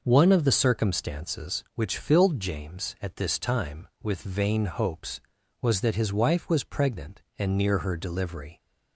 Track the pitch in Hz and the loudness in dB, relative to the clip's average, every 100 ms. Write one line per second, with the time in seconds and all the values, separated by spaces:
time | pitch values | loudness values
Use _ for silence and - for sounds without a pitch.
0 | 131 127 180 190 143 - 131 120 104 - | 6 6 8 6 4 2 2 2 0 0
1 | - 76 80 - 76 - - - 110 - | -6 -8 -10 -10 -8 -10 -10 -6 -4 -4
2 | - 160 190 135 92 76 76 90 - - | 2 4 4 2 -4 -6 -8 -10 -10 -8
3 | 98 - 92 - - 123 78 76 92 _ | -10 -6 -4 -4 -2 -2 -2 -8 -14 _
4 | 104 95 98 95 101 110 101 - 104 82 | -4 -4 -4 0 2 2 0 0 -2 -4
5 | - - _ _ _ _ 120 98 117 101 | -12 -14 _ _ _ _ -2 0 0 0
6 | 107 101 123 170 - 160 - - 139 98 | 0 2 2 0 0 -2 -2 -2 -2 -2
7 | 71 - _ - 98 98 101 101 95 85 | -12 -14 _ -4 0 2 2 2 0 -4
8 | 90 87 92 80 73 - _ _ _ | -4 -4 -4 -6 -12 -18 _ _ _